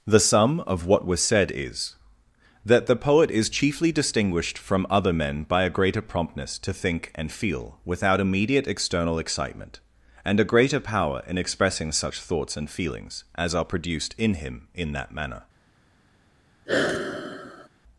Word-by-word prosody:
The 110 +1 +8
sum 110 +9 +5
of 90 - -4
what 105 - +4
was 90 -1 0
said - - +4
is, 65 -3 -6 0.7
that 120 +3 +5
the 125 - +5
Poet 145 +6 +5
is 110 0 +1
chiefly 140 +8 +1
distinguished 110 - 0
from 95 -2 -1
other 100 -2 +3
men 75 -2 -2
by 90 +4 +2
a 90 - +2
greater 95 +5 +1
promptness 85 -7 -5
to 95 - -5
think 90 -3 -3
and 80 0 -7
feel - - -5
without 95 +2 +2
immediate 105 +8 +2
external 85 -4 -1
excitement, 80 - -6 0.5
and 100 +3 +2
a 110 - +5
greater 125 +8 +4
power 100 - -2
in 90 +2 -4
expressing 90 -2 0
such 80 - -1
thoughts - - -4
and 75 0 -7
feelings 65 - -7
as 85 +1 -2
are 80 -2 0
produced 85 -4 -4
in 110 -3 +1
him 65 -8 -11
in 85 -5 -5
that 70 -3 -8
manner. - - -8
95 Hz, 155 wpm, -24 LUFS, 85-110 Hz, 0.7 s, The